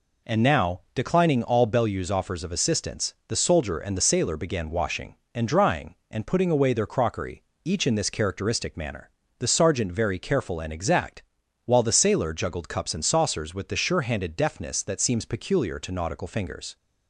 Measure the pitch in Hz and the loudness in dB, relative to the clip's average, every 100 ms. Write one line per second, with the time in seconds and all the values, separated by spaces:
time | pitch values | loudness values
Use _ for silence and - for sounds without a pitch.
0 | _ _ - 113 123 147 87 90 _ - | _ _ -2 2 4 4 2 -2 _ -6
1 | 120 170 170 127 113 120 120 120 113 95 | 2 4 4 2 2 2 4 2 2 0
2 | 90 98 - 90 85 87 - 156 - - | 0 0 0 -6 -4 -2 0 0 -4 -8
3 | - _ _ 107 - 175 110 80 101 92 | -8 _ _ -2 4 4 4 -4 -2 0
4 | - 175 139 78 82 92 80 85 78 - | 2 2 0 -2 -4 -4 -2 -2 -2 -4
5 | - - _ 120 113 160 190 82 78 - | -10 -18 _ -4 2 4 4 0 -8 -18
6 | _ 110 - 185 180 151 131 113 104 - | _ -8 -2 0 2 4 4 2 0 0
7 | 117 - 67 65 _ _ 156 196 143 107 | 0 0 -8 -10 _ _ -4 0 2 2
8 | 98 - 104 - 101 117 - - 73 71 | 0 0 -2 0 -2 -2 -6 -6 -8 -8
9 | - _ _ _ - - 165 127 98 87 | -16 _ _ _ -2 4 4 4 0 0
10 | 110 92 - 139 - 82 80 80 101 165 | 0 -2 0 0 0 -6 -4 -4 0 0
11 | 90 - _ _ _ _ - 123 113 - | -2 -16 _ _ _ _ 2 4 6 4
12 | 196 190 82 80 95 87 80 92 - 82 | 4 2 0 -2 -4 -4 -6 -6 -4 -4
13 | - 160 156 - 78 92 92 98 - 180 | 0 2 0 -2 -6 -8 -4 -4 0 0
14 | 117 113 90 80 147 - 71 - - 95 | 0 -2 -4 -2 -4 -2 -6 -6 -6 -2
15 | - 117 - 113 - 190 101 71 - 90 | 0 0 -2 -8 0 0 0 -4 -6 -4
16 | 82 - 92 113 90 - - - _ _ | -4 -4 -6 -4 -6 -8 -12 -16 _ _